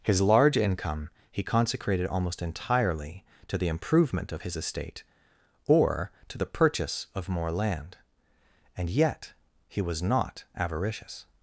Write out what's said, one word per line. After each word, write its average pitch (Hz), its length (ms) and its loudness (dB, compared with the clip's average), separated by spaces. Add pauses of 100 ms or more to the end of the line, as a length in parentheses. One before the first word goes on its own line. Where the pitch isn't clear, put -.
His 95 180 4
large 123 360 6
income 90 520 -2 (220)
he - 120 -4
consecrated 104 640 0
almost 90 340 -2
entirely 85 800 -2 (240)
to 98 100 -4
the 87 100 -2
improvement 113 640 0
of 80 120 -8
his 87 140 -8
estate - 480 -8 (640)
or 110 440 4 (160)
to - 100 -14
the - 80 0
purchase - 680 0
of 87 160 -4
more 85 220 0
land. 87 460 -2 (800)
And 87 140 -2
yet, 135 440 0 (340)
he - 140 -4
was 85 200 -2
not - 440 0 (100)
avaricious. 87 720 -6 (180)